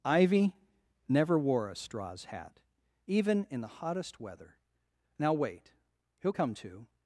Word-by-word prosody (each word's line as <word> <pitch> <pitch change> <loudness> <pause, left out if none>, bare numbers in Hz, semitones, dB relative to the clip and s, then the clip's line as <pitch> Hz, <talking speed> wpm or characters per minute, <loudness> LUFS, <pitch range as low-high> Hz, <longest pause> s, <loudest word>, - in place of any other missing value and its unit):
Ivy 185 +6 +5 0.5
never 155 +5 +4
wore 130 -8 +1
a 95 - -13
straws 90 -2 -9
hat, - - -14 0.4
even 205 +1 +2
in 125 -3 -5
the 110 - -9
hottest 170 +9 -6
weather, 105 -7 -15 0.6
"Now 150 +1 +3
wait. 135 - -4 0.5
He'll 195 - 0
come 120 - -1
to. 105 +1 -15
145 Hz, 135 wpm, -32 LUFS, -, 0.6 s, Ivy